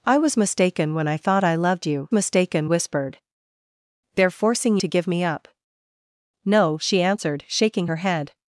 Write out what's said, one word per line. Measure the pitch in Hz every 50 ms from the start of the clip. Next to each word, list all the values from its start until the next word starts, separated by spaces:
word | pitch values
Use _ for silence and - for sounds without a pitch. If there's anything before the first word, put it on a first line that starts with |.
| _
"I | 247 254
was | 294 320 302 -
mistaken | 226 208 - - - 185 180 - - 160 151 156
when | 160 156
I | 151 151
thought | 156 - 202 190 196 190
I | 170 165
loved | 165 175 180 185 175 -
you," | 160 147 139 139 -
mistaken | 233 208 185 - - 190 180 - - 165 151
whispered. | 156 170 170 - - - 147 139 135 147 _ _ _ _ _ _ _ _ _ _ _ _ _ _ _ _ _ _ _ _
"They're | - 185 185
forcing | - - 208 220 240 - - 233 214
to | 190 190
give | 160 - 175 170
me | 190 170 175 180
up?" | 170 151 - _ - _ _ _ _ _ _ _ _ _ _ _ _ _ _ _ _ _ _ _
"No," | 196 202 214 190 160 156
she | 160 - - 208 185
answered, | 175 185 202 208 - 156 147 147 -
shaking | - - - 220 220 - 202 175
her | 170 165
head. | 160 180 196 175 156 143 - _ _ _ _